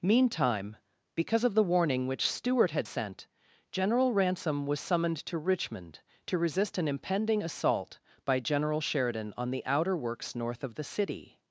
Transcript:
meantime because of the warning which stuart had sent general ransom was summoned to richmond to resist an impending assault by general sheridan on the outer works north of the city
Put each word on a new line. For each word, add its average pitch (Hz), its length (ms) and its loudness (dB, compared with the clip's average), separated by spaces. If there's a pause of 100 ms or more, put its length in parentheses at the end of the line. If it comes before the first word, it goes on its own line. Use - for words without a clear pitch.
meantime 151 720 2 (360)
because 208 300 0
of 226 100 2
the 208 100 4
warning 165 440 2
which 131 220 -2
stuart 247 420 2
had 139 160 -2
sent - 420 -6 (460)
general 233 400 2
ransom 180 520 2
was 143 140 0
summoned 165 380 0
to - 200 -8
richmond 135 600 -4 (280)
to 185 100 0
resist 170 400 0
an 160 100 0
impending 202 540 0
assault 131 580 -2 (260)
by 131 140 2
general 151 420 0
sheridan 113 560 -2
on 123 120 -2
the 127 160 -4
outer 170 320 0
works 120 380 -6
north 120 280 -4
of 120 120 -6
the 151 80 -6
city 113 580 -4 (100)